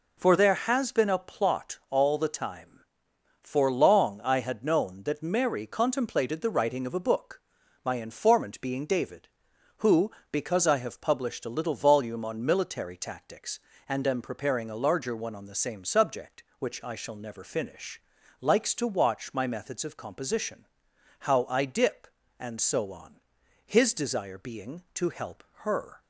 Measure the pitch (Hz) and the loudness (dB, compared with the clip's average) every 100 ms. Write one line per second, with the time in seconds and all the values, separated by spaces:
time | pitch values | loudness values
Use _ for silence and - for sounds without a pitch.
0 | _ _ 185 180 202 185 - 254 262 - | _ _ 4 6 6 4 0 0 2 2
1 | 208 185 - - 190 113 - - _ 135 | 2 0 -4 0 0 0 -4 -18 _ 2
2 | 143 147 151 - 113 90 87 - _ _ | 2 2 -2 -2 -8 -8 -18 -20 _ _
3 | _ _ _ _ - 147 135 127 156 208 | _ _ _ _ -2 2 2 6 6 8
4 | 123 101 113 131 117 113 135 160 131 92 | 4 -2 0 0 0 -4 0 0 0 -6
5 | 101 151 160 214 254 123 110 - 247 262 | -6 -4 -2 -2 0 -4 -6 0 0 0
6 | 233 151 127 160 226 170 117 127 127 175 | -2 -2 -2 -2 -2 0 0 -2 -4 -4
7 | 180 190 _ - _ _ _ _ 127 127 | 0 0 _ -20 _ _ _ _ -4 -4
8 | 113 - 214 233 104 - 127 127 147 190 | -6 0 4 4 2 -6 -6 -4 0 0
9 | 135 87 _ _ _ _ _ _ 220 165 | 0 -8 _ _ _ _ _ _ 4 4
10 | 208 - _ 147 - 180 170 139 123 - | 4 -4 _ -6 0 2 4 2 -2 -4
11 | - 135 123 - 117 123 160 123 143 147 | 0 0 0 -6 -6 -4 -2 4 6 6
12 | 117 113 113 113 127 190 185 - 90 90 | 4 -4 -6 -4 0 0 0 -6 -8 -8
13 | - 90 _ - - - _ _ - 139 | -10 -10 _ -14 -12 -14 _ _ -6 -2
14 | 135 123 - - 143 127 113 110 139 170 | -2 -2 -6 -4 -2 -2 -4 -2 0 0
15 | 127 113 113 104 98 98 127 104 92 214 | -2 -6 -6 -10 -10 -6 -6 -6 0 2
16 | 196 98 76 - _ _ 127 - 120 113 | 2 -2 -14 -20 _ _ -8 -6 -10 -10
17 | - 107 107 98 92 165 139 - - - | -10 -10 -12 -12 -6 -6 -6 -10 -14 -14
18 | _ _ _ _ 135 202 - - 240 185 | _ _ _ _ 2 2 2 -4 -2 2
19 | 127 107 - 135 131 113 - 117 156 - | 2 2 -6 -4 -4 -4 -8 -8 -8 -10
20 | 110 98 135 214 - - _ _ _ _ | -14 -8 -4 -4 -4 -12 _ _ _ _
21 | _ _ - 131 123 127 139 208 247 - | _ _ 2 2 2 -2 0 2 0 0
22 | - _ _ _ 123 113 - 135 98 90 | -20 _ _ _ -10 -4 -2 -2 -4 -10
23 | - _ _ _ _ _ _ 214 254 - | -18 _ _ _ _ _ _ 4 4 0
24 | 131 123 98 95 123 110 98 170 _ - | -4 -4 -4 -12 -10 -10 -10 -14 _ -4
25 | 175 - 101 85 _ _ 214 180 - - | -4 -4 -10 -10 _ _ -4 -4 -4 -20